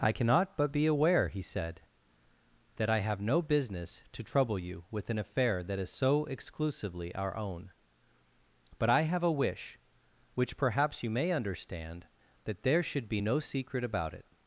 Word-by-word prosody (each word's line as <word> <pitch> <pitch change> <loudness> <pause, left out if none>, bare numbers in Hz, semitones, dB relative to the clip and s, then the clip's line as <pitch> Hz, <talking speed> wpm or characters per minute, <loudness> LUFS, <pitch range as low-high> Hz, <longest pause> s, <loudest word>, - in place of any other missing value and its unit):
"I 105 - +6
cannot 135 - +3
but 145 -2 +2
be 150 +1 +2
aware," 155 +3 +5
he 95 - -6
said, 85 -2 -4 1.0
"that 110 0 +1
I 110 0 +4
have 105 0 -1
no 130 +12 +3
business 125 - -1
to - - -7
trouble 120 -7 +2
you 90 -1 -8
with 105 0 -6
an 115 - 0
affair 105 -1 +1
that 95 +2 -4
is 95 -2 -3
so 140 +3 +3
exclusively 105 - -4
our 95 0 -3
own; 95 -3 -6 1.1
but 115 - +2
I 155 - +7
have 175 +2 0
a 170 - +5
wish, 145 -4 -1 0.6
which 125 -1 0
perhaps 140 +1 +1
you 115 - -1
may 135 +11 +1
understand, 85 - -4 0.4
that 105 +1 -6
there 155 +7 +5
should 140 -9 -3
be 105 -2 0
no 110 +9 +2
secret 130 -3 -3
about 90 -9 -2
it. - - -14
115 Hz, 175 wpm, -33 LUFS, 95-145 Hz, 1.1 s, I